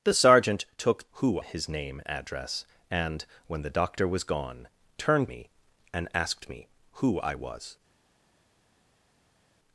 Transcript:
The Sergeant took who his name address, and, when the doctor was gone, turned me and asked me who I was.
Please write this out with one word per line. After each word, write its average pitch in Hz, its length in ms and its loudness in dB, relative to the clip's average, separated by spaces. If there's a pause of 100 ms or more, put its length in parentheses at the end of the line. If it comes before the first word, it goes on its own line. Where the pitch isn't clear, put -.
The - 120 4
Sergeant 123 500 8 (140)
took - 340 0
who 117 260 0
his - 300 -8
name 71 380 -8
address, 67 580 -8 (240)
and, 80 380 -2 (200)
when 80 140 -4
the 73 80 -6
doctor 87 380 0
was 90 160 -2
gone, 65 460 -6 (280)
turned 147 320 2
me 123 240 -14 (440)
and 87 220 -4
asked - 340 -4
me 58 180 -14 (260)
who 120 260 0
I 73 160 -4
was. 62 420 -12 (2000)